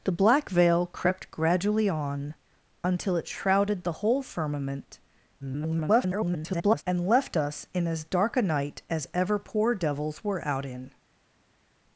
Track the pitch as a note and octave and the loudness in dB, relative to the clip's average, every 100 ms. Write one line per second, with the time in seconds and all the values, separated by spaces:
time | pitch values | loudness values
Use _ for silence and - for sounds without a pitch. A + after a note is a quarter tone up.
0 | - E3+ G3+ C#4+ - F3 F3 E3+ F3 - | -2 2 4 4 2 4 4 4 0 -2
1 | - F#3 - - D#3+ F3+ G3 G#3+ G#3 D#3 | -2 -2 -10 -2 0 2 0 0 0 0
2 | C#3+ C#3+ C#3+ - _ _ _ _ F3 F3+ | -4 -4 -6 -10 _ _ _ _ -2 0
3 | G3+ F3 - - G3 G3 G3+ G3 F3 E3 | 0 -2 -2 -4 2 2 2 0 -2 0
4 | G#3+ C4+ B3+ - D3+ D3 C#3 C3+ - - | 0 0 -2 -4 -2 -2 -4 -6 -10 -20
5 | _ _ _ _ C3+ C#3 D#3+ D#3+ D3+ A#3+ | _ _ _ _ -8 -4 -2 -2 4 4
6 | F#3 F#3+ F3+ E3+ D#3 E3 G3+ F3+ - F3+ | 4 -2 -2 -2 -2 0 2 2 0 -2
7 | F3 A#3+ - E3 D3 - - F3+ E3+ E3 | 2 2 2 -2 -2 -6 -6 -4 -2 -4
8 | D3+ F3 A3 C4 G3 D3 C#3+ - _ D#3+ | -2 0 2 2 0 0 -2 -8 _ -6
9 | - F3 F3+ G#3 - G#3+ A3 G#3+ D#3+ C#3+ | -2 -2 0 -2 -2 0 0 0 -2 -2
10 | D3+ D3+ G#3 F#3+ D3+ C3+ C3+ B2+ C3 _ | -4 -4 -4 -4 -2 -4 -4 -8 -12 _
11 | _ _ _ _ _ _ _ _ _ | _ _ _ _ _ _ _ _ _